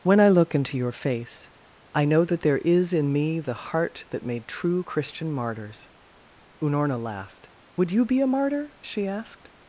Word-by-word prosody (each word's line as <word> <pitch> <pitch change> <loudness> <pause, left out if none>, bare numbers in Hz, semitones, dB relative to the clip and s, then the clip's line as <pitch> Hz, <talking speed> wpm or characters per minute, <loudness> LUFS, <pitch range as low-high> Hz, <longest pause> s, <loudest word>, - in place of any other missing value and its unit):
When 195 +3 +7
I 205 -1 +9
look 170 -4 +5
into 135 -2 0
your 125 -1 -1
face 120 -1 -5 0.4
I 150 -1 +3
know 155 +3 +5
that 175 -1 -1
there 145 -3 +3
is 175 +1 +3
in 150 -4 +2
me 155 +3 0
the 130 -6 -5
heart 160 +8 -4
that - - -7
made 120 -2 -6
true 180 0 -1
Christian 155 -1 -4
martyrs" 110 -5 -7 0.7
Unorna 145 -4 0
laughed. 100 -4 -10 0.3
"Would 180 0 +1
you 240 +4 +4
be 255 +3 +2
a 275 - +3
martyr?" 280 +2 0
she 205 -2 -4
asked. 205 +3 -8
155 Hz, 180 wpm, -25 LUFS, 130-180 Hz, 0.7 s, I